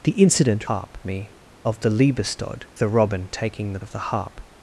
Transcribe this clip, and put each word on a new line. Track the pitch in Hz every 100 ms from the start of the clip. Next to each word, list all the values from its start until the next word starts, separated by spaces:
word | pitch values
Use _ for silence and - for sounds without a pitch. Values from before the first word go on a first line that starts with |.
The | - 196
incident | 190 - 131 104
harp | - 101 - -
me | 95 95 104 - - -
of | 113 110
the | 113
Liebestod | 110 139 120 101 - 95 - - -
the | 110
Robin | 113 107 95 95
taking | - 110 - 104
the | 95
of | -
the | 107 -
harp. | 107 98 - - -